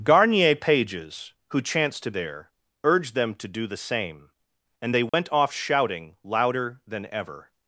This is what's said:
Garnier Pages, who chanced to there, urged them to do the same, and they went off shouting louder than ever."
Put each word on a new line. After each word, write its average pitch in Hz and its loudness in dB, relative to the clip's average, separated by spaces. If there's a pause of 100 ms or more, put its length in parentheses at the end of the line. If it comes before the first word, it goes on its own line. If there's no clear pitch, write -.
Garnier 180 6
Pages, 101 -2 (160)
who 139 0
chanced 151 -2
to 117 -6
there, 80 -8 (320)
urged 151 2
them 117 0
to - -12
do 110 -6
the 98 -10
same, 82 -6 (500)
and 120 -4
they 120 2
went 165 -2
off 147 2
shouting 95 -2
louder 123 -2
than 104 -8
ever." 78 -10 (160)